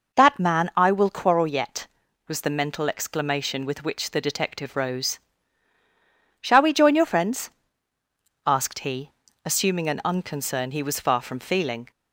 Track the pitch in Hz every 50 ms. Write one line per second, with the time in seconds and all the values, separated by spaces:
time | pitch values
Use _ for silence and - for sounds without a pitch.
0 | _ _ _ - 262 285 - - 180 175 165 160 170 180 _ 180 180 185 196 196
1 | 202 196 - - - 190 175 170 165 156 143 135 120 - _ - - _ _ _
2 | _ _ _ _ _ - 156 - - 151 147 147 143 147 - - 151 147 - -
3 | - - - 156 147 147 143 143 135 - - 135 135 135 143 - 143 156 - -
4 | - - - 156 143 147 - - 156 - - - 143 135 - 139 135 127 127 127
5 | 135 - - - _ _ _ _ _ _ _ _ _ _ _ _ _ _ _ _
6 | _ _ _ _ _ _ _ _ - - 233 262 285 320 285 - 302 294 294 320
7 | 320 - - 165 170 208 254 - - - _ _ _ _ _ _ _ _ _ _
8 | _ _ _ _ _ _ _ _ _ 143 139 135 131 - - - - 143 131 127
9 | 139 - _ _ _ _ _ _ _ - - - - 190 185 175 165 151 147 -
10 | - 175 175 185 175 - 156 143 135 - - 131 127 131 139 151 143 143 143 -
11 | - 151 127 120 - - 127 127 - - 185 190 170 131 117 117 120 - _ _
12 | _ _